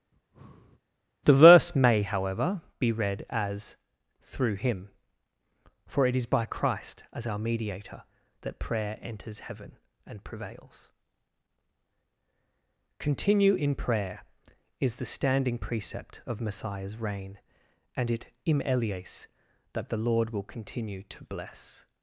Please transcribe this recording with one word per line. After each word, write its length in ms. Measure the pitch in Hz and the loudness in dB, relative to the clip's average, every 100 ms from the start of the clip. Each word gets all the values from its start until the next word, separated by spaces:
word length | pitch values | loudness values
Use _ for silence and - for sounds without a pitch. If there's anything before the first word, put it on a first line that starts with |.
| _ _ _ - - - - _ _ _ _ _ | _ _ _ -20 -20 -20 -20 _ _ _ _ _
The 80 | - | 6
verse 420 | 135 160 175 - | 10 12 12 8
may, 280 | 139 127 107 | 4 4 4
however, 580 | 101 98 95 98 143 196 - _ | 0 -2 -2 -2 -2 -2 -10 _
be 140 | 120 | -2
read 320 | 110 101 98 - | 0 -2 -2 -6
as 480 | 117 101 101 - - _ _ _ _ | -4 -4 -4 -6 -10 _ _ _ _
through 360 | - - 123 98 | -14 -2 -2 0
him," 340 | 127 95 95 _ _ _ _ _ _ _ - _ - | -2 -4 -8 _ _ _ _ _ _ _ -20 _ -4
for 180 | - | 2
it 100 | 127 | 2
is 120 | 123 120 | 2 0
by 180 | 127 | 0
Christ 600 | 110 - 135 101 - - - | 0 -2 -2 -2 -8 -16 -12
as 120 | 131 113 | -6 -4
our 120 | 104 | -4
Mediator 640 | 113 113 107 95 101 - - _ _ _ | -2 -2 -4 -6 -10 -16 -16 _ _ _
that 160 | - - | -10 -8
prayer 400 | - 113 104 107 | -4 -2 -4 -6
enters 380 | - 110 - 107 | -10 -10 -10 -12
heaven 400 | - 110 - 120 _ _ | -10 -12 -14 -18 _ _
and 180 | - 110 | -16 -14
prevails.' 680 | - 92 101 117 - - - _ _ _ _ _ _ _ _ _ _ _ _ _ _ _ _ _ _ _ _ _ | -12 -10 -10 -12 -18 -20 -20 _ _ _ _ _ _ _ _ _ _ _ _ _ _ _ _ _ _ _ _ _
Continue 560 | 147 139 - 208 196 | -2 0 2 4 4
in 200 | 202 143 | 4 0
prayer" 520 | 139 - 110 95 - - _ - _ _ _ | -2 0 -2 -2 -8 -18 _ -20 _ _ _
is 160 | 131 - | -4 -2
the 100 | 127 | -4
standing 500 | - 139 135 127 117 | -2 0 2 0 -2
precept 640 | - 117 - - - - - | -4 -4 -4 -8 -12 -16 -8
of 160 | 107 | -4
Messiah's 560 | 110 - 107 98 98 107 | -4 -4 -4 -6 -8 -6
reign, 400 | 107 101 95 98 _ _ _ _ _ - | -6 -6 -8 -14 _ _ _ _ _ -4
and 140 | 120 | -2
it 160 | 117 - _ | -2 -4 _
im 160 | - 147 | 0 0
Elies 680 | - 127 110 92 90 - - _ _ _ _ | 2 0 0 -4 -6 -8 -10 _ _ _ _
that 160 | 110 113 | -8 -4
the 80 | 110 | -2
Lord 320 | 117 113 113 | 0 2 0
will 160 | 110 | -4
continue 580 | 98 120 107 120 110 98 | -6 -10 -8 -6 -6 -8
to 200 | - - | -10 -16
bless. 640 | - 92 90 - - - _ _ | -10 -10 -8 -10 -10 -12 _ _